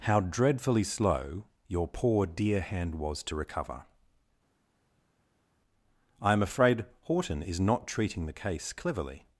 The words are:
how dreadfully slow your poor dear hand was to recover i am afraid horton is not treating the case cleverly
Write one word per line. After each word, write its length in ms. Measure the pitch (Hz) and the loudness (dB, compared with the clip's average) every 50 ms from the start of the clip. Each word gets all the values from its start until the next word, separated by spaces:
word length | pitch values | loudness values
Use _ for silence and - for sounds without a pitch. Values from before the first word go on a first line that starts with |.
| - | 2
how 140 | 113 104 107 | 4 4 4
dreadfully 640 | 95 90 - 120 123 143 143 123 - 135 120 110 98 | 4 2 2 4 4 4 4 2 2 2 2 2 2
slow 600 | - - - 107 98 80 65 65 69 78 98 107 _ _ _ _ | 0 0 2 2 2 2 2 -2 -6 -8 -10 -12 _ _ _ _
your 220 | _ 92 87 85 | _ -2 -2 -2
poor 400 | 78 - - - 120 113 104 98 | -2 -2 0 0 2 4 2 2
dear 340 | 85 82 104 104 104 104 98 | 0 0 -2 0 0 2 0
hand 340 | 85 - - 90 87 85 80 | -2 -2 -4 -4 -4 -4 -4
was 280 | 80 76 76 76 - - | -4 -4 -6 -6 -6 -8
to 120 | - 80 | -6 -6
recover 520 | 78 76 - - - 73 - 64 64 - _ _ _ _ _ _ _ _ _ _ _ _ _ _ _ _ _ _ _ _ _ _ _ _ _ _ _ _ _ _ _ _ _ _ _ _ _ _ _ _ _ _ _ _ _ _ _ | -6 -6 -6 -6 -8 -6 -6 -10 -12 -14 _ _ _ _ _ _ _ _ _ _ _ _ _ _ _ _ _ _ _ _ _ _ _ _ _ _ _ _ _ _ _ _ _ _ _ _ _ _ _ _ _ _ _ _ _ _ _
i 140 | 117 101 107 | 2 2 4
am 80 | 104 | 4
afraid 420 | 101 95 - - 123 123 123 110 104 - - _ | 2 0 4 4 6 6 6 2 -2 -10 -16 _
horton 400 | _ - 165 180 175 - 80 73 | _ -2 0 0 0 -2 -4 -4
is 160 | 80 90 82 87 | -4 -4 -2 0
not 280 | 95 101 120 - - | 2 2 2 0 -2
treating 400 | - - - 110 98 - 95 82 | -6 -2 -2 -2 -2 -2 -6 -6
the 80 | 78 78 | -6 -8
case 400 | - - 104 85 80 - - - | -6 -6 -4 -4 -4 -6 -10 -12
cleverly 520 | - - 175 147 98 76 65 67 78 _ _ _ | -6 -6 -4 -4 -4 -6 -8 -10 -14 _ _ _